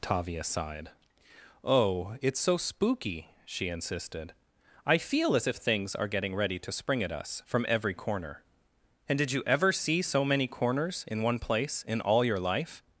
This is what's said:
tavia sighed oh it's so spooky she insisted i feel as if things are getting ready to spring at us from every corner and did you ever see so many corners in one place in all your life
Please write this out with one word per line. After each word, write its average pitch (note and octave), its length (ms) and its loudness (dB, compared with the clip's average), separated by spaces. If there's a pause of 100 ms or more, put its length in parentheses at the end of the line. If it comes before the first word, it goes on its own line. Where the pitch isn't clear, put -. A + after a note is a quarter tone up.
tavia F2 420 -2
sighed D#2 460 -6 (720)
oh G#2 580 2
it's C3 180 0
so F3+ 180 2
spooky C#3 720 -2 (180)
she - 220 -4
insisted E2+ 680 -6 (520)
i D#3 120 4
feel C#4+ 380 2
as A#2 100 4
if B2+ 120 0
things G2+ 360 0
are G#2 140 0
getting G2 260 -2
ready F#2+ 240 0
to - 140 -8
spring B2+ 320 -2
at E2+ 80 -2
us - 340 -8
from A#2+ 240 0
every G#2+ 240 2
corner F2 500 -6 (640)
and C#3 100 0
did C#3 140 0
you C3 140 0
ever D#3 260 4
see E3 300 0
so C#3+ 240 2
many C#3 220 2
corners C#3 600 -2
in A2 140 -2
one A#2 160 2
place A#2 500 -2
in A2 140 -2
all A#2 240 4
your G#2+ 140 2
life F#2 420 -2 (180)